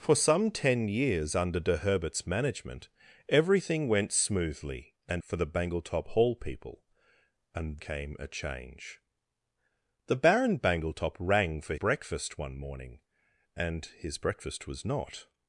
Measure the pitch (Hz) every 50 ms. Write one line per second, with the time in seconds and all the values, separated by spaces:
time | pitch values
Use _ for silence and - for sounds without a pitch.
0 | - - 151 - - - 156 190 220 220 - - - 139 127 120 113 104 101 117
1 | 143 135 98 80 76 76 - 90 87 90 82 87 80 92 85 73 98 101 98 90
2 | 80 78 - - - 87 87 107 135 139 - - - - 64 - - - _ _
3 | - - - _ _ - - 147 160 185 196 190 - - 165 156 151 120 107 101
4 | 101 - - - - - 110 92 85 80 71 - - 71 67 62 - _ _ _
5 | _ - 90 87 - - - 82 85 76 - 87 87 87 85 85 - - - 82
6 | 78 - - 110 117 123 117 - - - 69 - - 62 - _ _ _ _ _
7 | _ _ _ _ _ _ _ _ _ _ _ 85 82 78 76 71 - - 76 71
8 | 71 71 76 - 71 71 - - - 76 65 64 62 62 - - - - - _
9 | _ _ _ _ _ _ _ _ _ _ _ _ _ _ _ _ _ _ _ _
10 | _ - 139 131 - 160 190 240 262 240 196 135 - 95 87 82 78 80 78 -
11 | 85 80 - - 90 90 98 104 98 82 80 78 - - 78 71 - 104 139 -
12 | - - 82 73 - - - - 73 65 65 67 69 69 69 65 64 62 60 -
13 | _ _ _ _ _ _ _ _ _ _ _ - 87 85 82 82 - - - -
14 | - 80 - - - 90 101 - - - - - - - 69 65 - 107 139 131
15 | 71 - - - - _ _ _ _